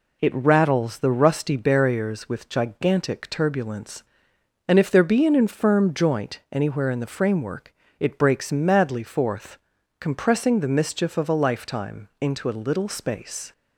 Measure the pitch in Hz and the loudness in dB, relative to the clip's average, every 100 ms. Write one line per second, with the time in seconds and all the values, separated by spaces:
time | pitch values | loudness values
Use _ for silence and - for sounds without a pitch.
0 | _ _ 151 131 131 156 156 131 117 - | _ _ -2 0 4 4 4 2 -2 -2
1 | 139 123 151 - - 135 120 135 135 117 | -2 4 4 2 -4 -2 2 2 2 0
2 | 110 107 - 120 - 131 117 107 180 190 | -4 -8 -8 -10 -4 -4 -4 -2 0 0
3 | 165 - - - 151 139 110 104 104 - | -2 -8 -8 -2 -2 -2 -6 -8 -10 -18
4 | _ _ _ _ _ _ - 190 190 190 | _ _ _ _ _ _ 2 4 6 4
5 | 165 226 311 294 220 - 214 202 196 135 | 4 2 4 4 2 2 2 4 2 2
6 | 170 117 101 - _ 139 147 139 135 123 | 0 0 -6 -14 _ -2 0 0 -2 -4
7 | 117 - 190 185 107 120 _ _ _ _ | -8 -2 0 0 -2 -10 _ _ _ _
8 | 147 - 143 131 - 143 170 196 156 123 | -4 2 2 2 -2 -2 2 2 2 -2
9 | - - 123 104 - - _ _ _ _ | -6 -2 -2 -4 -12 -20 _ _ _ _
10 | 160 139 - 226 247 233 139 139 156 - | -6 -2 0 0 2 0 0 0 -2 -4
11 | 170 - 156 160 139 120 - 120 101 110 | -4 -4 -2 0 0 -2 -8 -8 -8 -12
12 | 104 _ 143 139 127 110 113 156 202 - | -18 _ -4 -4 -6 -6 -4 -4 -4 -6
13 | - 104 - - - _ _ | -6 -8 -10 -14 -14 _ _